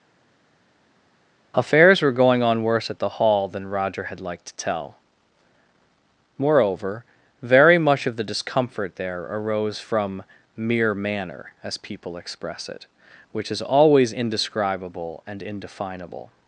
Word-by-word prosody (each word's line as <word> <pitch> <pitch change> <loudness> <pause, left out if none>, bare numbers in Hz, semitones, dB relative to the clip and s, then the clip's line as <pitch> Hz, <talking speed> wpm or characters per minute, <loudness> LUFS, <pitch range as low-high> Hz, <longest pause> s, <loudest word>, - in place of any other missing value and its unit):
Affairs 175 +5 +7
were 145 -2 +3
going 125 -1 +4
on 115 -1 +1
worse 115 0 0
at - - -10
the - - -1
Hall 100 -1 +1
than 95 +1 -10
Roger 95 -2 -4
had 95 - -10
liked 90 -2 -11
to - - -15
tell. - - -6 1.4
Moreover, 110 -6 +1 0.4
very 140 +7 +8
much 145 -4 +2
of 125 -3 -4
the 115 - -4
discomfort 105 -1 -4
there 90 -2 -7
arose 105 0 -4
from 100 -4 -4 0.3
"mere 115 -1 0
manner," 100 -2 -6 0.2
as - - -6
people 85 - -13
express 85 - -10
it, - - -15 0.4
which 110 -1 -7
is 105 - -4
always 140 -3 +5
indescribable 95 -7 -4
and 100 -3 -12
indefinable. 95 -3 -11
105 Hz, 125 wpm, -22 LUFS, 95-120 Hz, 1.4 s, very